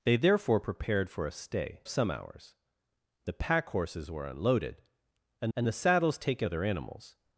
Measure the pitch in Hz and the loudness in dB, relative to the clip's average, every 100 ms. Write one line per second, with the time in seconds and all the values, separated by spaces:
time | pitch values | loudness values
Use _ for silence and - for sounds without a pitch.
0 | - 120 165 208 - 107 - 95 - 104 | 4 4 6 4 4 2 2 -6 0 2
1 | 92 - 73 - - 104 73 - - - | 0 -4 -6 -6 -6 -4 -4 -8 -6 -2
2 | 107 64 50 - - _ _ _ _ _ | 0 -2 -8 -16 -20 _ _ _ _ _
3 | _ _ - - - 165 - 98 85 - | _ _ -10 -6 0 0 2 -2 -2 -6
4 | 82 78 69 67 104 120 69 65 _ _ | -8 -8 -8 -2 2 2 0 -10 _ _
5 | _ _ _ _ 113 120 120 - 180 180 | _ _ _ _ -4 0 -2 2 4 4
6 | 160 - - 127 98 82 101 90 57 - | 2 0 -4 -2 -2 0 0 -2 -4 -12
7 | - _ _ | -18 _ _